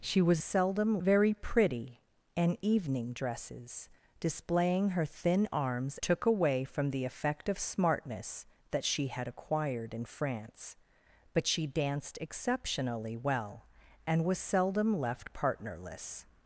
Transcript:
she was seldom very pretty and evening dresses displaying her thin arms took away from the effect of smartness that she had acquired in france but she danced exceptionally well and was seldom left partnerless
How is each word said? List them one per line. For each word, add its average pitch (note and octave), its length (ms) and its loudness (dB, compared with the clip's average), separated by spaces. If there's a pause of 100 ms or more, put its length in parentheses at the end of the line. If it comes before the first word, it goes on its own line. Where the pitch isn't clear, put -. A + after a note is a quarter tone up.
she - 200 2
was E3+ 220 4
seldom G3 600 2
very G3+ 340 6
pretty B2+ 680 0 (360)
and E3+ 240 4
evening C#3 520 0
dresses A#2+ 760 -8 (300)
displaying F3+ 720 2
her F3 140 0
thin F#3 460 2
arms C3 500 -2
took - 240 0
away D#3+ 380 2
from C#3 260 -2
the C3 160 -2
effect - 420 -2
of G3 100 -2
smartness - 880 -2 (240)
that - 140 0
she C#3 240 0
had B2 200 -4
acquired B2+ 680 -4
in A#2 100 -4
france - 720 -6 (560)
but E3 140 2
she D#3+ 200 0
danced C#3+ 540 -2
exceptionally B2 960 -4
well A#2 480 -4 (420)
and D#3+ 200 2
was F#3 120 0
seldom G3 640 0
left B2 320 -4
partnerless - 920 -6 (200)